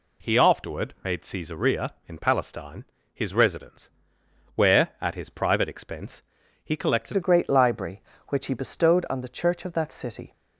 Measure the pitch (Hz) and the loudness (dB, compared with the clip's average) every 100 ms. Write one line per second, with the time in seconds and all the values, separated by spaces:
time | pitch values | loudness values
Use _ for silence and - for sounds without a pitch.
0 | _ _ - 113 170 - - 78 120 - | _ _ 0 4 4 2 -2 -6 -6 -6
1 | 95 90 - 98 80 82 127 82 117 _ | -6 -6 -6 -8 -6 -2 -2 0 -6 _
2 | - 80 - 117 - 82 73 85 - _ | -14 -4 0 0 -2 -12 -12 -14 -18 _
3 | _ _ 101 98 113 82 64 - - _ | _ _ -2 2 2 2 -14 -20 -20 _
4 | _ _ _ _ _ - 98 101 165 _ | _ _ _ _ _ 2 6 6 4 _
5 | 90 87 82 - 90 104 82 - - 80 | -6 -6 -12 -4 0 2 0 -4 -12 -10
6 | 101 - _ _ _ _ _ 156 165 117 | -10 -14 _ _ _ _ _ -4 0 0
7 | - 196 170 175 - 135 123 110 90 98 | 0 -4 2 2 4 4 4 2 -6 -8
8 | _ - - 135 - 127 135 - 165 180 | _ -20 -6 -4 -2 -4 -4 2 4 4
9 | - 131 123 - 175 175 180 170 156 - | 0 -6 -6 -2 -2 -2 -6 -4 -4 -6
10 | 123 - 98 _ _ | -8 -8 -14 _ _